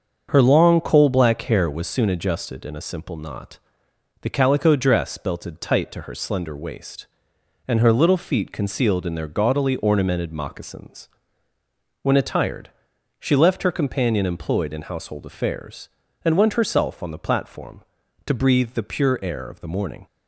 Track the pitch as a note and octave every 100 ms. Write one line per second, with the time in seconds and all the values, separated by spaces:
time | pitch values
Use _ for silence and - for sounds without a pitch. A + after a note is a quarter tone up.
0 | _ _ - C#3+ B2 D3 E3+ E3+ - D3+
1 | D3 B2+ A#2+ A2+ - G#2+ E2+ D2 F2 -
2 | G#2+ F2+ F#2+ E2 - C2+ D2 D2 - E2
3 | D#2 D#2+ D#2 A#1+ - - _ _ _ _
4 | _ _ - - C3 C#3+ E3 C#3+ C3+ G#2
5 | C2+ - F#2+ F2 F2 D#2 - A2 - F2+
6 | - B1+ - G2 D#2+ D2 D#2+ B1+ - -
7 | - _ _ _ _ _ - A#2 A#2 A#2
8 | E3+ F#3 - B2 F2+ - G2+ - A#2 F2+
9 | E2+ E2 D#2 E2+ A2 C#3 C3+ C3 G#2 G#2
10 | F#2+ F2+ E2+ D#2 C#2+ - - - - -
11 | - _ _ _ _ _ _ _ _ _
12 | C3+ C#3 C3+ F3+ G#2 G#1+ - _ _ _
13 | _ _ - C3+ E3 F#3 F#3 - C#3+ -
14 | A#2+ A2 F#2+ F2 - A2+ D#2 D#2 - E2+
15 | - D2 C#2+ - A2+ G#1+ - - - _
16 | _ _ E3 E3 G#3+ A#3 G#3+ - D#2+ -
17 | F2 D#2 - A#2 - - B1 G#1 _ _
18 | _ _ - A#2+ C3+ B2+ A#2+ - G#2 -
19 | C#3 C3 F#2 C#2 B1 - D#2+ F2+ F#2 A1+
20 | - _